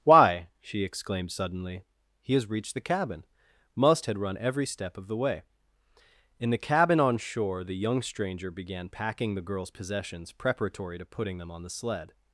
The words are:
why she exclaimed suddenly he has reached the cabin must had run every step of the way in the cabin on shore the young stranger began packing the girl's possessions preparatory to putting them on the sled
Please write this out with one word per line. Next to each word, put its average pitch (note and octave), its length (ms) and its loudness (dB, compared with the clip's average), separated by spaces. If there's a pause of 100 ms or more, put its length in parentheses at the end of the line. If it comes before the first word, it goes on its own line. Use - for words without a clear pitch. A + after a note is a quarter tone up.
why G2+ 460 8 (100)
she - 240 -4
exclaimed F#2 480 -4
suddenly F#2 520 -6 (380)
he C3 120 -2
has A#2+ 160 2
reached A2 240 -4
the - 80 -6
cabin D#3 440 -4 (500)
must D3+ 320 4
had G#2+ 100 -2
run G2 200 -2
every C3 280 0
step - 320 -8
of F#2+ 100 -12
the A2 80 -4
way A#2 280 -2 (960)
in A#2 100 0
the A#2 80 2
cabin E3 420 4
on B2+ 180 4
shore F#2+ 460 -2
the F#2 120 -6
young A2+ 260 0
stranger F#2 480 -6
began F2+ 400 -8
packing A2 460 -4
the F#2+ 60 -4
girl's F#2 280 -6
possessions F#2 640 -8
preparatory G2 680 -4
to F2+ 60 -12
putting F#2+ 340 -8
them E2+ 120 -12
on E2+ 120 -12
the F2 80 -14
sled G2+ 440 -8 (200)